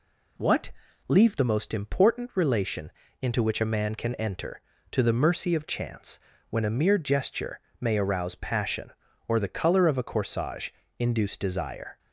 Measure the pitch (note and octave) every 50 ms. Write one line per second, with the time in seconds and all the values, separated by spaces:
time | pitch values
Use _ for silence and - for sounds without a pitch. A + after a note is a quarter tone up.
0 | _ _ _ _ _ _ _ - G2+ C3+ A3 D4+ - - - - - _ _ _
1 | _ - C3+ F#3 A3+ A3+ - - C3 A#2+ A2 G#2+ - - - G2+ G#2 - - -
2 | F#3 A3+ - - A#3+ A#3+ _ F#3+ E3+ C#3 A#2+ G#2+ F#2+ - - - D#2 D#2 _ _
3 | _ _ _ _ - B2 A2+ B2+ A2+ A2 G#2+ - A2 A2 A2+ G#2+ G#2+ G#2+ G#2+ -
4 | - A#2 B2 - A2 G#2+ F#2+ - - C2 - - _ _ _ _ _ _ - -
5 | A#2 A#2 A2+ A#2+ C#3 E3 E3+ - - F3+ E3+ D#3 - - - - F2+ - - -
6 | - - - - _ _ _ _ _ _ - A2+ A2 G#2+ A2 B2+ D#3 F#3+ G#3 G3
7 | C#3+ - D#3 C#3 - - - - - - - - _ _ _ _ B2 A#2 A2 G#2
8 | G2 G2 G2 F2+ F2+ F2+ - - - - A#2 G#2+ G2+ - - - - - - _
9 | _ _ _ _ _ - A2+ A2+ G2+ G2 - - - E3 F3+ F#3+ F3+ E3 C#3 C3
10 | A#2+ - - A2+ F#2+ - - F2+ D#2+ C2+ A#1 - - - _ _ _ _ _ _
11 | A#2+ B2 A#2 A2+ G#2+ G2 - - - F#2+ F2+ F#2 D#2 C2+ A1+ G1+ G1+ - - _
12 | _ _